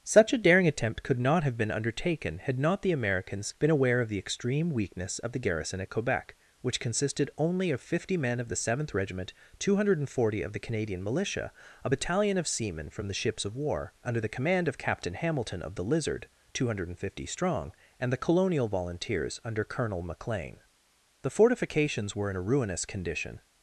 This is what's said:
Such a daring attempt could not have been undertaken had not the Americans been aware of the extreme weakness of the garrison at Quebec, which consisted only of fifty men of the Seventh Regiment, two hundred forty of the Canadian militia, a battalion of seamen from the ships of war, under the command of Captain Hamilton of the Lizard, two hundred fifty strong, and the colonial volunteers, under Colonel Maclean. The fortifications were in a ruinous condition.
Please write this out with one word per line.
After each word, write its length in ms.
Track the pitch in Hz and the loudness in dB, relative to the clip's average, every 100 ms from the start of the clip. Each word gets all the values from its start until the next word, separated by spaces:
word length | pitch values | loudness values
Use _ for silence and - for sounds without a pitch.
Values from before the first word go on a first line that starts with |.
Such 300 | - - - | 8 8 8
a 60 | 262 | 4
daring 280 | 180 180 175 | 6 8 6
attempt 360 | - 110 - | 2 -2 -2
could 160 | - 123 | -2 2
not 240 | 123 175 | 4 2
have 140 | 147 117 | 2 0
been 120 | 107 | -2
undertaken 720 | 104 113 - 180 160 82 80 | 0 -2 -2 -2 -2 -4 -4
had 180 | - 127 | -4 0
not 240 | 151 196 | 0 0
the 100 | 190 | 0
Americans 600 | 156 104 92 - 101 104 | 0 2 0 -2 -6 -6
been 160 | - 156 | 0 4
aware 320 | 151 131 123 | 6 6 4
of 80 | 113 | 2
the 80 | 101 | -2
extreme 540 | - - 120 143 170 | -4 -4 -2 0 0
weakness 480 | 123 95 - 92 - | 0 -2 -4 -6 -4
of 120 | 120 | -4
the 80 | 127 | -2
garrison 400 | 107 82 80 92 | 0 0 -2 -6
at 120 | 95 | -4
Quebec, 440 | - 123 110 - - _ _ | -2 0 -2 -4 -20 _ _
which 180 | 127 - | -4 -2
consisted 500 | 120 110 139 - 143 - | -2 0 -2 0 -2 0
only 320 | 160 185 185 | 0 2 0
of 100 | 127 | -2
fifty 380 | - 170 - 180 | -2 -4 0 0
men 220 | 127 120 | 0 -2
of 100 | 117 | -2
the 60 | |
Seventh 400 | 90 - 123 151 | -2 0 -2 0
Regiment, 360 | 98 98 92 90 - - - | -2 -2 -4 -8 -12 -20 -4
two 160 | - | 2
hundred 340 | 202 208 165 139 | 4 4 2 2
forty 320 | - 113 107 | 2 2 2
of 120 | 78 | -4
the 60 | 107 | -6
Canadian 440 | - 113 110 90 | -4 -4 -2 -4
militia, 500 | 98 143 202 - 55 - - - | -2 -2 -2 -4 -6 -10 -20 -8
a 60 | - | -2
battalion 480 | 135 - 185 208 190 | 0 2 2 2 0
of 100 | 156 | -2
seamen 420 | - 110 78 76 | -2 -2 -4 -8
from 200 | - 101 | -8 -6
the 40 | |
ships 320 | 98 117 - | -2 -2 -2
of 120 | 104 120 | -6 -4
war, 360 | 147 80 71 _ | -2 -2 -4 _
under 160 | - 117 | -4 -2
the 80 | 110 | -2
command 400 | - 143 185 170 | -2 0 2 0
of 80 | - | -2
Captain 380 | - 104 90 | -2 -2 -4
Hamilton 460 | 92 165 151 107 87 | -2 -2 -2 -4 -6
of 140 | - | -6
the 100 | 101 | -6
Lizard, 440 | 95 160 143 65 - _ _ | 0 0 0 -4 -8 _ _
two 160 | - 123 | -2 -2
hundred 280 | 101 85 87 | -2 -6 -6
fifty 300 | 98 - 67 | -8 -8 -10
strong, 460 | - 180 127 71 - - _ | -2 -2 -2 -4 -12 -20 _
and 140 | 127 | -2
the 40 | 127 | 0
colonial 520 | - 170 190 160 113 | 2 4 4 2 2
volunteers, 720 | 98 87 87 - 95 64 - | 0 -2 -6 -2 -2 -2 -6
under 220 | 117 107 | -4 -4
Colonel 360 | 101 - 113 92 | -2 -2 -2 -4
Maclean. 600 | 87 80 - 104 67 - _ _ _ _ _ _ | -6 -8 -4 -4 -6 -14 _ _ _ _ _ _
The 80 | 135 | -6
fortifications 840 | - 226 247 170 156 147 - 101 | 4 4 6 0 0 0 -2 -4
were 160 | 101 101 | -4 -2
in 60 | 92 | -2
a 60 | |
ruinous 420 | 92 139 110 82 | 0 0 0 -4
condition. 560 | - 98 85 - - - _ _ | -6 -4 -4 -4 -8 -12 _ _